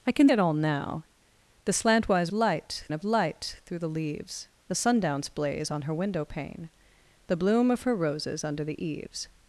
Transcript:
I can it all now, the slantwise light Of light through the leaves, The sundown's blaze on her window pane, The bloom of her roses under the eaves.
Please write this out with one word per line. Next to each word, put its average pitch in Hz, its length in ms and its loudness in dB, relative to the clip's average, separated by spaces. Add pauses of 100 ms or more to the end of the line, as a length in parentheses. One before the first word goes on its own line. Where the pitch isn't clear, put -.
I 254 60 2
can 277 180 8
it 247 100 6
all 175 140 4
now, 151 520 0 (600)
the 196 80 0
slantwise 202 600 2
light 208 600 -2
Of 156 120 -6
light 208 520 -2 (100)
through 175 140 -8
the 170 80 -4
leaves, 156 580 -6 (220)
The 190 60 -4
sundown's 175 540 0
blaze 147 420 -4
on 147 120 -4
her 156 120 -4
window 175 300 -4
pane, 156 460 -12 (560)
The 185 100 0
bloom 220 340 4
of 247 120 0
her 247 140 0
roses 151 480 -2
under 151 200 -4
the - 160 -6
eaves. - 480 -8 (200)